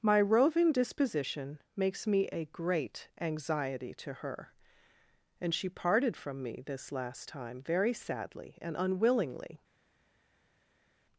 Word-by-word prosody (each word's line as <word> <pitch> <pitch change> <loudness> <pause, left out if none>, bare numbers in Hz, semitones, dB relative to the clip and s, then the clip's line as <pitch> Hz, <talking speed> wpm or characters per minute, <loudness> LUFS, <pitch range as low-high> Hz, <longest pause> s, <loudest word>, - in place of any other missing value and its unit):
My 210 -1 +7
roving 280 +11 +6
disposition 155 - 0 0.2
makes 190 +2 -1
me 195 -2 +4
a 165 - -4
great 165 -1 -2
anxiety 150 -5 -2
to - - -8
her, - - -8 0.9
and 170 -1 -1
she 185 +3 +1
parted 215 +8 +2
from 135 -1 -7
me 120 -1 -6
this 135 -2 -7
last 130 -2 -5
time 125 -3 -9
very 180 - +2
sadly - - -7
and 165 -2 -5
unwillingly. 190 - +2
170 Hz, 120 wpm, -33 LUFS, 140-210 Hz, 0.9 s, My